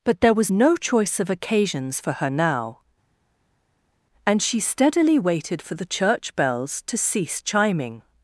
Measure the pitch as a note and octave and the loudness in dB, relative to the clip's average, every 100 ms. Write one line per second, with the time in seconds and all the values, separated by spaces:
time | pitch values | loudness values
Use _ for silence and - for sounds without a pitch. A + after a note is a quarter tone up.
0 | - A3+ A#3 A3 G#3 F#3+ C#4+ E4+ - A#3+ | -2 4 4 4 2 4 4 2 0 0
1 | G#3 - F#3+ F#3+ - G#3+ G3+ C#3+ C3 C3 | 0 -2 -4 -4 0 0 0 -2 -6 -6
2 | - C3+ C#3 C#3 E3 C3 A2+ - _ _ | -6 -4 -2 0 0 0 -6 -12 _ _
3 | _ _ _ _ _ _ _ _ _ _ | _ _ _ _ _ _ _ _ _ _
4 | _ _ - G#3 - A#3 - - C#4 E4+ | _ _ 0 0 0 -2 -4 2 2 4
5 | D#4 D4+ F3+ E3+ - E3 - E3 F3+ - | 4 4 2 -2 -4 -10 -8 -10 -8 -2
6 | F#3 - - - C3+ B2 C3+ - - A3+ | 0 0 -4 0 0 0 -4 -8 -8 -4
7 | - A3+ E3+ - - G#3 G#3+ E3+ A#2+ A2+ | -2 -2 -4 -6 -2 0 2 0 -4 -10
8 | _ _ | _ _